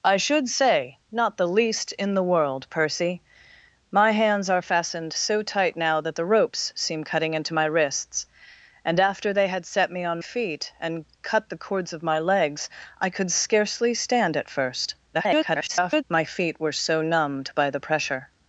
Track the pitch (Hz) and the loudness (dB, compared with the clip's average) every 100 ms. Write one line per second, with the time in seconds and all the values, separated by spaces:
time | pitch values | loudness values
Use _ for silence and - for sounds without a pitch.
0 | 185 196 - 302 247 - 269 165 127 - | 4 2 2 0 0 2 4 4 0 -14
1 | _ 220 226 - 175 196 233 214 - - | _ -2 -2 0 0 2 0 -2 -6 -6
2 | 202 196 180 175 143 135 - 165 156 - | -2 0 2 2 2 -2 -6 -2 -2 0
3 | 175 180 _ - - - _ _ _ 196 | -4 -4 _ -20 -20 -20 _ _ _ 4
4 | 220 214 220 202 190 180 - 175 165 170 | 4 4 2 2 2 0 2 -2 -2 -8
5 | 165 - - 214 214 202 180 165 165 156 | -6 -4 -2 -2 -2 0 0 0 0 0
6 | 160 160 170 220 175 - - - - 160 | -2 -4 2 4 4 -2 -8 -6 -6 -4
7 | 156 160 160 156 151 160 156 160 143 - | -2 -2 0 -2 -2 0 2 2 2 0
8 | - - - _ - - - _ - 170 | -6 -10 -10 _ -20 -20 -20 _ 0 4
9 | 196 190 214 202 196 185 165 202 180 180 | 2 2 0 2 2 0 -2 0 0 0
10 | 175 170 - 247 214 147 - _ 165 165 | -2 -4 -4 -4 -4 -4 -10 _ -6 -6
11 | 156 _ - 220 214 165 - 196 175 165 | -8 _ 0 0 0 -14 -4 -4 -4 -4
12 | 165 156 165 196 151 147 - - - - | 0 2 4 4 2 -2 -12 -14 -20 -4
13 | 190 - 185 - - 214 208 - 240 233 | -4 -2 -2 -2 2 2 2 0 0 0
14 | - 247 185 147 - - 131 127 - - | 0 2 2 0 -4 -2 -2 -4 -8 -8
15 | _ 160 185 302 311 156 - - 180 302 | _ -2 2 2 2 -2 0 -2 2 0
16 | - 165 151 - 170 - 156 - - 160 | 2 0 0 -2 -4 -2 -4 -2 0 0
17 | 160 165 147 139 135 - 143 139 - 156 | 2 2 2 -2 -4 0 0 -2 -2 -2
18 | - 135 - _ | 0 -6 -8 _